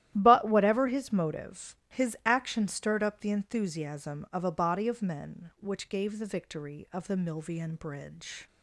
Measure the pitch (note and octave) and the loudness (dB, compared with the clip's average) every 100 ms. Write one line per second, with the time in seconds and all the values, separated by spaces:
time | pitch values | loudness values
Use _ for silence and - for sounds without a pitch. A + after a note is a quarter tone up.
0 | _ G#3 G3 - A3 G#3+ G3+ A3 C4 C4+ | _ 6 10 10 8 6 6 4 2 0
1 | B3 G3+ D#3+ - - - - - _ - | 0 0 0 -4 -10 -14 -18 -20 _ -2
2 | B3+ - A3 B3+ C4 - G3+ - G#3+ G#3+ | -2 0 2 2 0 -2 -2 0 -2 0
3 | G#3 G#3 G#3 G#3 G3 A3+ G3 D#3 D3 D3 | 0 -2 -4 -4 -2 -4 -2 -4 -6 -8
4 | D3+ D3 - F#3 F3+ E3 E3+ F3+ A3+ A#3 | -8 -10 -6 -2 -2 0 0 2 -2 -2
5 | F#3+ D3 D3+ - E3+ _ G3 G3 - G3 | -2 -4 -8 -14 -18 _ -8 -8 -4 -4
6 | G#3 G#3+ G#3+ F#3+ - D#3+ D3 D3 - F#3 | -4 -4 -6 -6 -6 -10 -10 -14 -10 -10
7 | F3 F#3+ E3+ D#3+ D#3 E3 E3 D#3+ D#3+ C#3+ | -2 -2 0 -4 -6 -6 -6 -8 -8 -10
8 | D3 E3 - - - _ | -12 -16 -14 -14 -18 _